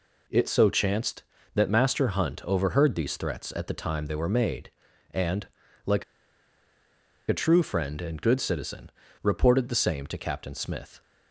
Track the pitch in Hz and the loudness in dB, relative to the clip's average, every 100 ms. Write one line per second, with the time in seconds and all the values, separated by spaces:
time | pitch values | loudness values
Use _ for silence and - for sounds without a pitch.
0 | _ _ _ 107 - - 107 - 98 101 | _ _ _ 0 2 4 4 4 0 0
1 | - - _ _ _ - 101 110 131 - | -2 -10 _ _ _ 0 2 4 2 2
2 | 127 92 78 71 - 95 92 123 147 82 | 0 2 -2 -2 -2 0 2 2 2 2
3 | 73 - 80 69 - - 82 - 85 78 | -4 -4 -6 -6 -8 -8 -6 -6 -4 -4
4 | 76 76 82 117 104 67 - _ _ _ | -4 -4 -2 0 0 -4 -10 _ _ _
5 | _ 92 87 98 - _ _ _ - 101 | _ -4 -2 -2 -6 _ _ _ -2 -2
6 | - _ _ _ _ _ _ _ _ _ | -2 _ _ _ _ _ _ _ _ _
7 | _ _ - - - 175 - 87 71 76 | _ _ -4 -2 4 4 4 -2 -2 -4
8 | 85 80 110 131 - 80 65 - - _ | -6 0 2 2 0 -4 -4 -10 -14 _
9 | - _ 104 95 123 123 123 117 - 73 | -20 _ -2 4 6 4 2 -2 0 -2
10 | 69 - - 71 71 69 - - - - | -6 -6 -4 -6 -8 -8 -6 -6 -8 -20
11 | _ _ _ | _ _ _